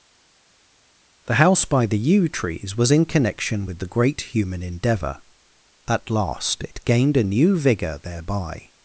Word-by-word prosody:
The - - 0
house 180 +5 +6
by 130 -5 +2
the 105 -1 -1
yew 170 - +3
trees 95 - -6
was 120 +3 +3
in 155 +3 +5
connection 110 - -1
with 90 -3 -10
the 95 - -7
great 125 - -1
human 95 -6 -3
endeavour 90 - -3 0.7
at - - -2
last. 110 -3 -2
It - - -12
gained 130 +5 +2
a 125 - +4
new 135 - +3
vigour 115 - 0
thereby. 85 0 -8
110 Hz, 150 wpm, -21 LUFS, 90-140 Hz, 0.7 s, house